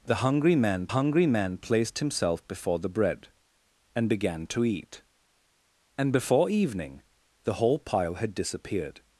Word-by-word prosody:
The 120 - +2
hungry 145 +8 +4
man 95 - +1
hungry 150 - +3
man 95 - +1
placed 115 +1 0
himself 90 - -1
before 85 - -3
the 95 - -4
bread, 90 - -1 0.7
and 115 -2 +1
began 95 -7 -1
to 120 - -1
eat, 115 -4 -3 0.9
and 135 -1 +1
before 130 +5 +4
evening 95 - -2 0.4
the - - -1
whole 115 +7 +3
pile 90 - -2
had 110 +1 -4
disappeared. - - -5
115 Hz, 145 wpm, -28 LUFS, 95-135 Hz, 0.9 s, hungry